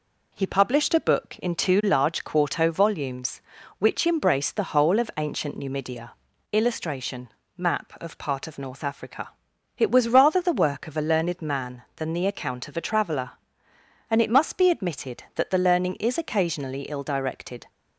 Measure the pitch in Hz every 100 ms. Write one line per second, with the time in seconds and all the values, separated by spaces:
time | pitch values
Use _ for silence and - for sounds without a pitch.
0 | _ _ _ - 190 190 196 277 - 330
1 | - 147 _ - 180 170 - 185 208 143
2 | 147 - - 151 147 - 165 165 208 185
3 | 135 127 123 - _ - - _ 214 -
4 | 339 330 185 139 - - - 151 151 214
5 | 233 - 151 147 147 - 139 135 131 120
6 | 117 - _ _ _ 214 226 - 175 135
7 | - 127 123 _ _ - 180 139 - -
8 | 165 - - 135 - 143 135 127 147 -
9 | 135 - - _ _ _ _ _ - 254
10 | 233 254 285 359 349 254 156 143 - 147
11 | 151 160 170 175 156 139 127 123 _ -
12 | 160 165 190 - 147 123 - 160 - 220
13 | 185 147 131 - _ _ _ _ _ _
14 | _ 226 - 240 320 - 359 320 180 -
15 | 131 120 - - - 185 180 180 180 -
16 | 220 254 320 220 175 - 135 135 - 143
17 | 139 139 135 - - 120 - _ _